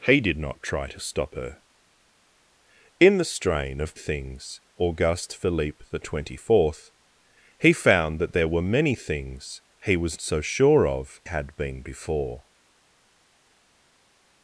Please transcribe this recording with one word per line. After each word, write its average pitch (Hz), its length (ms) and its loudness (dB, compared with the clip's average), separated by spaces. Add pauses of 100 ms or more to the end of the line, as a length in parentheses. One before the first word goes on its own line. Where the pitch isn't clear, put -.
He 139 140 6
did 90 180 0
not 76 240 -8
try 69 260 -4
to - 120 -14
stop - 360 -6
her. 64 260 -10 (1400)
In 196 180 8
the 170 80 2
strain 69 540 -2
of 78 160 -4
things 67 640 -8 (160)
Auguste 85 580 0
Philippe 78 560 -4
the 78 80 -6
Twenty 73 380 -8
fourth 85 560 2 (680)
he 165 140 6
found 80 460 2
that 85 140 -2
there 82 140 2
were 85 140 2
many 120 340 0
things 67 680 -8 (220)
he 95 140 2
was 82 240 -2
so 78 200 -2
sure 135 460 4
of 67 360 -4
had 71 340 -8
been 67 260 -6
before. 67 600 -6 (2000)